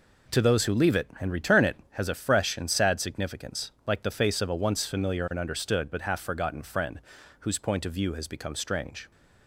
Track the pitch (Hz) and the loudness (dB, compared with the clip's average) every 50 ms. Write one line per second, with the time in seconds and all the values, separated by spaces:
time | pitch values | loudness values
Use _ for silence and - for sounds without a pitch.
0 | _ _ _ _ _ - - 127 113 117 123 110 - - 101 113 156 175 113 90 | _ _ _ _ _ 0 2 4 6 6 6 6 4 2 4 4 4 6 4 4
1 | - _ - - - 95 90 85 - - 208 208 120 - - - - _ - - | 0 _ -8 -4 -4 -2 -2 -2 2 4 6 6 6 4 0 -4 -18 _ -6 -4
2 | 98 90 85 - - - 127 104 92 - - - 87 82 - - 107 95 90 90 | -4 -4 -4 -4 2 4 4 4 4 0 -4 -4 -4 -2 2 4 4 4 4 2
3 | - 90 - - 98 92 - - - - - - - - _ _ _ - 104 - | -2 -6 -4 -4 -4 -4 -4 -10 -12 -10 -8 -8 -10 -10 _ _ _ -4 -4 -2
4 | - 104 - - 113 107 95 - 104 87 87 85 98 107 98 - - - - 98 | -2 -6 0 2 2 2 2 0 -2 -2 0 0 0 0 0 0 -2 -4 -2 -2
5 | 98 95 92 90 87 87 - 87 87 80 78 - - - 110 87 78 73 - 87 | 0 0 0 -2 -2 -2 -4 -4 -4 -4 -4 -6 -2 0 0 0 0 -2 -6 -6
6 | - 104 92 - - - 87 80 85 80 73 73 73 - - 95 87 64 55 - | -2 -4 -4 -4 -4 -6 -4 -2 -2 -4 -4 -6 -12 -6 -4 -4 -4 -4 -6 -12
7 | - - - - - - - _ - 113 98 - - - 101 92 - 90 82 92 | -18 -20 -20 -20 -20 -20 -20 _ -4 -4 -4 -2 -2 -2 -2 0 -2 -4 -4 -2
8 | 98 92 80 80 80 - 80 - - 76 76 - - - 98 85 64 - - - | -2 -2 -2 -4 -8 -10 -10 -8 -8 -8 -8 -8 -6 -4 -4 -4 -4 -8 -12 -16
9 | - _ _ _ _ _ _ _ _ | -18 _ _ _ _ _ _ _ _